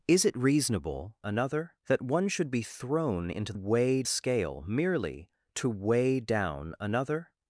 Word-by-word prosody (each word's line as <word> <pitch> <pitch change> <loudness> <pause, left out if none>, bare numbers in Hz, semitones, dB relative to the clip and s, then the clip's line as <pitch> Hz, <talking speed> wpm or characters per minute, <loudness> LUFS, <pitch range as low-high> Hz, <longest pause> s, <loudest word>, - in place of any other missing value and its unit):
Is 180 +3 +7
it - - +3
reasonable, 125 - +1
another, 135 +10 -2
that 130 - +3
one 160 +10 +1
should 180 -7 -1
be 125 -2 0
thrown 125 - -2
into 105 +4 -5
weigh 120 +6 +2
scale 125 +1 0
merely 140 - -1 0.3
to 130 - 0
weigh 120 +5 +2
down 90 - -2
another? 135 +10 -2
125 Hz, 135 wpm, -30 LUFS, 105-145 Hz, 0.3 s, Is